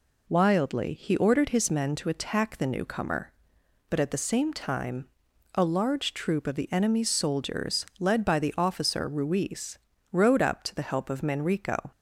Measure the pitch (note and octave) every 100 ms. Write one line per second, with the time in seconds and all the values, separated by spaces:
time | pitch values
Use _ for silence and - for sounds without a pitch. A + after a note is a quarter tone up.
0 | _ _ _ E3+ G3 G3 C#3 B2 - -
1 | - F#3+ G3 C4 D4 A#3+ - D#3 C#3 D3
2 | E3 D#3+ - G#3+ A3 - C#3 B2 - -
3 | - D#2 - _ _ _ _ _ _ D3
4 | C#3+ C#3 - A#3 D4+ D4 - C3 B2+ B2
5 | C3+ _ _ _ _ - E3+ F3 A#3 C#4+
6 | - - - D#3 D3 C#3 - F3+ G#3+ A3+
7 | A3+ - D3+ C#3 C#3 - - - - -
8 | F3+ A3+ G#3 D#3 D3 - F3+ - D3+ -
9 | C3+ D3 C#3+ F#3+ E3 - - - _ _
10 | _ F3+ G#3+ C4 C#3+ - - - C#3+ C3
11 | - C3+ D3+ C#3 D#3 G3 - - - _